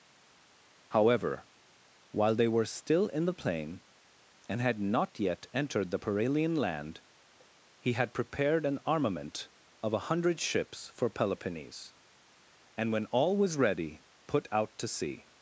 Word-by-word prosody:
However, 110 -1 +4 0.6
while 105 +1 +3
they 115 0 +5
were 115 -1 +3
still 160 - +2
in 155 +3 -1
the 180 - +2
plain, 85 - -4 0.7
and 115 - -3
had 120 -3 +2
not 105 - 0
yet 95 -5 -1
entered 120 -9 0
the - - -1
Paralian 140 +10 +1
land, 80 - -3 0.8
he 125 - 0
had 125 0 0
prepared 140 +6 +1
an 140 -1 0
armament 100 - -1 0.3
of 110 - 0
a 110 -2 -1
hundred 170 0 +2
ships - - -1
for - - +1
Peloponnese, - - -4 0.8
and 110 0 0
when 110 -1 +1
all 155 +11 +3
was 195 -7 +2
ready 80 - +1 0.2
put 145 0 0
out 110 0 0
to - - -4
sea. - - -5
120 Hz, 140 wpm, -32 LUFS, 105-150 Hz, 0.8 s, they